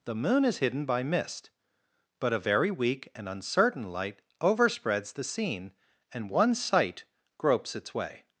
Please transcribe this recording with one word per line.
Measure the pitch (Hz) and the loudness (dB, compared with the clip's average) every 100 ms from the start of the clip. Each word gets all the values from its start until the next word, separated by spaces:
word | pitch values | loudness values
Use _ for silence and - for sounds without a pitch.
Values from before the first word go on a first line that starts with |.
The | - | -6
moon | 110 147 269 | -4 0 2
is | 269 139 | 2 2
hidden | 127 131 | 0 0
by | 139 123 | -2 -2
mist, | 131 170 - - - _ _ _ _ _ _ _ | 0 -2 -4 -10 -16 _ _ _ _ _ _ _
but | 123 | 0
a | 113 | 0
very | 104 104 185 | 2 2 2
weak | 160 120 135 - | 2 0 0 -8
and | - 98 | -12 -8
uncertain | 98 - - 233 233 101 | -8 -2 4 4 2 -8
light | 87 98 - _ _ | -6 -6 -8 _ _
overspreads | 175 220 240 - 113 104 101 | 0 4 2 2 0 0 -2
the | - | -8
scene, | 127 - 208 98 95 _ _ _ _ | -6 -4 -4 -4 -10 _ _ _ _
and | 120 101 | -10 -2
one's | 107 226 233 | 2 2 2
sight | - 185 98 - - _ _ _ | 2 2 2 -4 -20 _ _ _
gropes | 151 117 - | 2 2 0
its | 110 - | -10 -6
way. | 117 85 - _ _ | -6 -6 -8 _ _